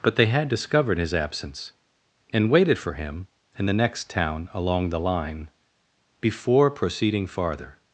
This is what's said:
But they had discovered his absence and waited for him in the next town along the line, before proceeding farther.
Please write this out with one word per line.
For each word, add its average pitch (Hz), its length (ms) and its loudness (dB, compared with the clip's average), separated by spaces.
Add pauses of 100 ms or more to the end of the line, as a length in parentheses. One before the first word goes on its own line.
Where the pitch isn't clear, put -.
But 117 140 2
they 117 120 6
had 139 220 0
discovered 120 480 0
his 82 160 -2
absence 76 600 -4 (600)
and 110 180 4
waited 165 260 4
for 80 160 -6
him 76 340 -8 (300)
in 98 80 -2
the 98 80 2
next 117 340 0
town 80 460 -4
along 90 360 0
the 82 100 -2
line, 80 500 -4 (720)
before 127 500 4
proceeding 104 560 0
farther. 76 540 -6 (140)